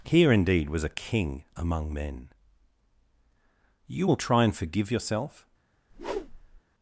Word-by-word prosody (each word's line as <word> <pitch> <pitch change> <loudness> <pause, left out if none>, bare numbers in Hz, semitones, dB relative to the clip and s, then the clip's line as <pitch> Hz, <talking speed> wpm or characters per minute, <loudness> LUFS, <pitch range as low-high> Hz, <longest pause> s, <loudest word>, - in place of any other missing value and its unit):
Here 160 -2 +7
indeed 90 -8 +4
was 80 +1 -3
a 80 - -2
king 75 -10 -4
among 80 -3 -4
men. 70 -4 -9 1.6
"You 185 +3 -3
will 165 -7 +4
try 120 -1 +4
and 105 - +3
forgive 100 +6 -3
yourself?" - - -4
85 Hz, 115 wpm, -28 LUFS, 75-115 Hz, 1.6 s, Here